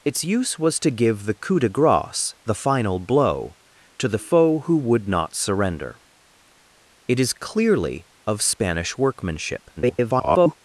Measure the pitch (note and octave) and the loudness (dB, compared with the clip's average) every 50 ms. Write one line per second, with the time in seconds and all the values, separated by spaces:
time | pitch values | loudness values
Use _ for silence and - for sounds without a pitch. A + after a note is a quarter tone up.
0 | _ - - - - E3 G#3 B3 B3+ - - - D#3+ E3 - - - - B2 G#2+ | _ -2 -2 -2 -2 -2 -2 0 -2 -4 -4 0 0 0 0 2 0 -2 2 2
1 | A#2+ A2+ A2 G2+ G2+ G#2+ G#2 _ - - F#3+ E3+ A#2+ G#2+ F#2+ C3 D3+ D3+ G#2 D2 | 2 2 2 0 -2 -6 -6 _ -2 0 0 2 2 0 2 4 4 6 4 4
2 | - - - - - - - _ _ A2 G#2 - - C3+ C3+ C3 A2+ G2+ F#2 F#2 | 2 -2 -6 -6 -6 -6 -8 _ _ -6 -6 -2 0 0 0 2 0 0 -2 -4
3 | F2+ F2+ B2 C#3+ C3+ G2+ D2 C2+ A1 - - _ _ _ _ _ _ _ _ - | -2 0 2 2 4 2 0 -2 -6 -10 -14 _ _ _ _ _ _ _ _ -4
4 | - A#2 G#2 G#2 - - F3 E3+ E3 D#3+ D#3 D#3 C#3 - E3+ D#3 C3+ A2+ A#2 A2+ | -2 -2 -2 -4 -2 2 4 4 6 4 2 0 0 0 0 0 2 2 2 2
5 | G#2 G2+ F#2+ F2 D#2+ - - - - - G2 G2 G2+ F#2 E2+ D2+ C#2 A#1+ A#1+ - | 2 0 -2 -2 -2 -4 -6 -6 -2 -2 0 0 0 -2 -2 -6 -8 -12 -12 -16
6 | _ _ _ _ _ _ _ _ _ _ _ _ _ _ _ _ _ _ _ _ | _ _ _ _ _ _ _ _ _ _ _ _ _ _ _ _ _ _ _ _
7 | _ - B2 A#2+ C3 A#2 - - - - - G#3+ A3+ A3+ G3+ B2+ E2+ C2+ B1+ D#2 | _ -2 0 0 0 -2 -2 -6 -10 -6 -2 0 2 2 2 2 0 -4 -6 -8
8 | - _ _ _ _ G#2+ G#2+ G#2 - - - _ G#2+ F2+ E2+ E2 E2+ - - - | -14 _ _ _ _ -4 -2 0 0 -2 0 _ 0 0 0 -2 -4 -4 -2 0
9 | C3 C3+ C3 - G2 F2+ D#2+ D2+ - - - - _ - _ E2 - - - - | 0 0 0 -2 -6 -6 -6 -6 -8 -8 -10 -10 _ -14 _ -2 -2 -2 0 0
10 | B2 A2+ B2+ B2+ - - E3 F#3 F3 E3+ - _ | -2 0 0 0 2 2 4 4 4 2 2 _